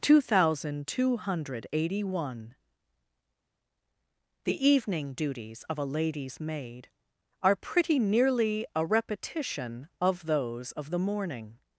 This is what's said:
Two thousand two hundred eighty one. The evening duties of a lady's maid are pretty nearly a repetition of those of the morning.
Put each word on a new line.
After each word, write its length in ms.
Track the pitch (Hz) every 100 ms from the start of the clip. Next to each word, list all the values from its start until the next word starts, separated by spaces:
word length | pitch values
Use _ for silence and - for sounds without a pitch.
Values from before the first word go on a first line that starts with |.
Two 180 | - 294
thousand 680 | - 202 165 156 151 147 143
two 280 | - 254
hundred 520 | 240 202 175 143 120 110
eighty 500 | 156 165 202 196 185
one. 340 | 143 120 110 - _ _ _ _ _ _ _ _ _ _ _ _ _ _ _ _ _ _
The 240 | - 220 269
evening 460 | 277 226 170 143
duties 500 | 127 151 123 110 113 -
of 120 | 151
a 60 | 139
lady's 540 | 147 160 147 131 -
maid 500 | 156 156 123 120 - _ _ _ _ _
are 140 | 185 202
pretty 420 | - - 330 294
nearly 680 | 208 214 262 247 220 214 220 160
a 100 | 160
repetition 1040 | 220 - 208 - 330 269 - 120 117 147 _
of 280 | 185 180 156
those 460 | 151 120 120 123
of 180 | - 143
the 100 | 175
morning. 600 | 190 208 190 123 110 113 _